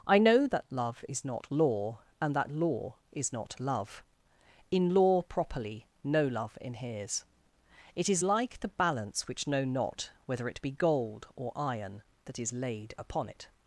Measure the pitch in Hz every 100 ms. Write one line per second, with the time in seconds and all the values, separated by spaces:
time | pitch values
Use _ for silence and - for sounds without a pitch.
0 | - 202 226 240 285 165 - 131 120 117
1 | - 139 135 117 - 143 156 104 104 113
2 | _ _ 151 139 - 147 165 113 - -
3 | _ - 127 120 - - 131 120 101 -
4 | - _ _ _ _ _ _ 185 180 185
5 | 190 185 175 - 160 139 107 110 - _
6 | 143 156 143 113 113 - 123 117 127 110
7 | 101 - - _ _ _ _ - - -
8 | 175 180 185 214 247 - 208 - 175 135
9 | 104 - - 127 - 139 131 131 98 -
10 | - - - 120 120 - 139 135 170 147
11 | 113 110 - - 123 - 143 117 98 101
12 | _ _ - 131 113 120 127 110 110 -
13 | - 165 107 - - _